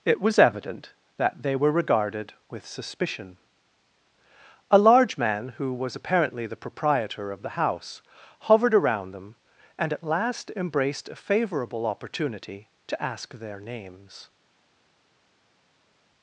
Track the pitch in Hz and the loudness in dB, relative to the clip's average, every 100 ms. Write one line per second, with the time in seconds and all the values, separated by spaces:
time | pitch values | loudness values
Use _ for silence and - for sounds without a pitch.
0 | - 156 202 208 131 104 - 95 - _ | 2 2 4 6 6 6 -10 -10 -14 _
1 | _ - 127 - 139 135 147 156 165 113 | _ -2 -2 0 -4 2 2 2 2 2
2 | 104 107 107 - _ 113 - - - - | 0 -6 -10 -16 _ -16 -12 -14 -12 -6
3 | - - 95 92 _ _ _ _ _ _ | -6 -6 -14 -18 _ _ _ _ _ _
4 | _ _ _ _ - - _ 202 208 247 | _ _ _ _ -20 -20 _ 8 8 8
5 | 247 - 117 104 127 - 135 127 127 139 | 6 0 0 0 -4 -6 -4 -2 -6 -6
6 | - 180 156 123 113 107 - - 151 135 | 0 2 2 -2 -8 -8 -12 -4 0 0
7 | 107 - 101 95 113 - 147 87 - - | -2 -6 -8 -8 -8 -2 -2 -2 -10 -18
8 | _ - - _ - 220 240 208 139 107 | _ -20 -20 _ 4 4 6 4 4 0
9 | 95 95 101 110 _ _ - - 160 151 | -4 -12 -14 -20 _ _ -20 -6 -4 -4
10 | 160 165 233 233 - 208 180 143 135 143 | -2 -2 -2 -6 -10 -6 -2 0 0 -4
11 | - - - 202 226 160 117 117 113 101 | -12 -16 0 0 0 -4 -4 -2 -2 -4
12 | 117 - 147 107 - 98 110 _ - - | -8 -4 -4 -4 -10 -14 -16 _ -10 -6
13 | 139 110 - 110 110 101 104 120 98 90 | -4 -6 -12 -14 -12 -12 -10 -12 -12 -18
14 | 98 - - _ _ _ _ _ _ _ | -20 -20 -20 _ _ _ _ _ _ _
15 | _ _ _ _ _ _ _ _ _ _ | _ _ _ _ _ _ _ _ _ _
16 | _ _ | _ _